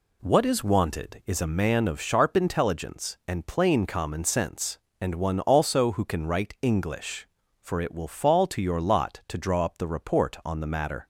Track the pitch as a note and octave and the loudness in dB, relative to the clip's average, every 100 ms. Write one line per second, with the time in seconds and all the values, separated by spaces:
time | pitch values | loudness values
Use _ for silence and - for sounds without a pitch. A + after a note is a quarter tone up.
0 | _ _ F2+ D#3 B3+ B3 G2+ G2 E2+ - | _ _ 2 4 4 -2 4 4 4 -2
1 | - - - - D#2+ E2 G#2+ A#2 G#2+ D2 | -10 -10 -6 -2 0 2 2 4 2 -2
2 | - A#2 D3 - F3+ - A#2 D#2+ - G1+ | 0 2 2 2 -2 2 0 0 -6 -10
3 | - - - F2+ - - F#3 C#3 F#2+ F#2 | -12 -10 -6 -6 -4 0 2 2 2 -2
4 | D#2 D#2 E2 - F#2+ - - - _ _ | -4 -4 -2 -2 -2 -6 -8 -8 _ _
5 | F#2 E2+ F#2+ F#2+ - C#3+ D3+ C#3 A#2+ G#2+ | -6 -2 -2 0 4 4 4 0 0 0
6 | G2 F2 D#2 F2 G#2 - C3 G#2 E2 C#2 | -4 -4 -2 -2 -4 -2 0 2 0 -8
7 | - - - _ _ _ - F2 E2+ E2 | -10 -12 -14 _ _ _ -4 -2 -2 -4
8 | D#2+ - C#3+ E3+ F#3+ - F2+ E2+ E2+ G2+ | -8 0 4 4 2 0 0 0 4 2
9 | B1+ - - F#2 F#2+ F2 E2 - E2+ D#2+ | 2 -8 -10 -6 0 0 0 -2 -6 -6
10 | - D#3+ - - - D#2+ D#2 D#2 D2+ C#2+ | -2 0 0 -4 -6 -4 -2 -4 -4 -6